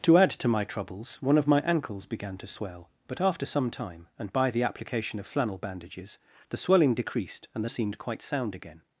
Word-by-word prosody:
To 170 -2 +10
add 190 +1 +8
to - - -2
my 110 -3 +3
troubles, 105 +4 -8
one 140 +2 +5
of 150 - +4
my 145 0 +6
ankles 145 - -1
began 100 -4 -6
to - - -11
swell, 90 -4 -9 0.2
but 130 - -6
after 185 -7 +2
some 135 -3 0
time, 85 -7 -9
and 105 -3 -8
by 130 0 +4
the 120 0 +1
application 110 -3 -3
of 100 - -10
flannel 110 -9 -1
bandages, 95 0 -10 0.3
the - - -4
swelling 165 -10 +6
decreased - - -4
and 110 - -3
the 115 - -2
seemed 110 -3 -2
quite 115 -2 -6
sound 125 -9 -2
again. 80 -3 -14
115 Hz, 215 wpm, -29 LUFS, 100-140 Hz, 0.3 s, To